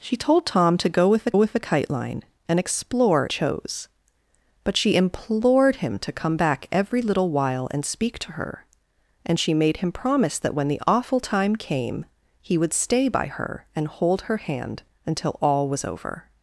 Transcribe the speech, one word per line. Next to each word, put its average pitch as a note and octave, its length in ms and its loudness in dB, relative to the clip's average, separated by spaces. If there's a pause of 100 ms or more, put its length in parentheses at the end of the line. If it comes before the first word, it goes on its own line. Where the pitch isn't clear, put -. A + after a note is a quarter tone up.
She - 140 -4
told E4 300 2
Tom F3 320 4
to F#3 100 0
go F3+ 180 4
with A3 180 2
the G#3+ 120 2
with G#3+ 180 2
the A#3 120 -4
kite - 240 -2
line A#2+ 340 -6 (240)
and E3+ 120 2
explore F3+ 680 0
chose; - 640 -4 (720)
but G3 140 -2
she G3+ 180 2
implored B3 880 2
him G#2 160 -4
to - 140 -8
come D#3+ 240 -2
back D#3 340 0
every G3+ 300 0
little F#3+ 280 0
while C3 420 0
and D3 140 -4
speak - 340 -4
to - 140 -10
her; - 320 -10 (600)
and E3+ 120 2
she - 160 0
made D#3 300 2
him F3 80 0
promise B3+ 480 0
that - 160 -2
when C#3+ 140 0
the D3 180 -2
awful B3 320 2
time G#3 380 0
came, B2+ 480 -4 (360)
he F3+ 160 0
would D#3+ 140 2
stay C4 380 0
by - 160 0
her - 400 -8 (100)
and D#3 140 -2
hold F3+ 320 0
her A3 160 -4
hand B2 460 -8 (220)
until D#3 360 -4
all C#3+ 260 2
was C#3 160 -4
over. F2 460 -10 (140)